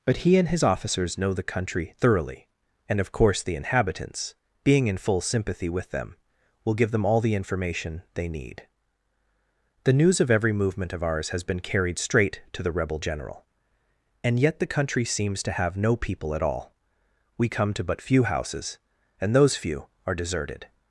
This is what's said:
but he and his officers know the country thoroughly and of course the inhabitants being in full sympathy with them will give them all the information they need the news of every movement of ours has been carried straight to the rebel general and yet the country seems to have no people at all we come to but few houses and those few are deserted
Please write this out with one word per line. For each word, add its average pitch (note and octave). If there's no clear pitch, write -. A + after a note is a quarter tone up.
but B2+
he F3+
and F3+
his D#3+
officers F#2
know F#2+
the F#2
country F2+
thoroughly E2+
and F#2+
of F#2
course G#2
the F2
inhabitants -
being C#3
in F#2+
full F#2
sympathy F#2+
with F2
them B1
will A2
give G#2+
them G#2+
all A2
the A2
information F2+
they F2
need D2+
the C3+
news E3+
of D3
every A2
movement G2
of E2+
ours D#2+
has F2+
been F2+
carried F2+
straight -
to -
the F2
rebel D#2
general D2
and A#2+
yet D3
the F3+
country C#3
seems G2+
to G#2
have F2+
no A2
people D#2
at D#2
all C#2
we A#2+
come G#2
to G2+
but F2
few C3
houses D2+
and G#2+
those C#3
few D2
are F#2
deserted E2+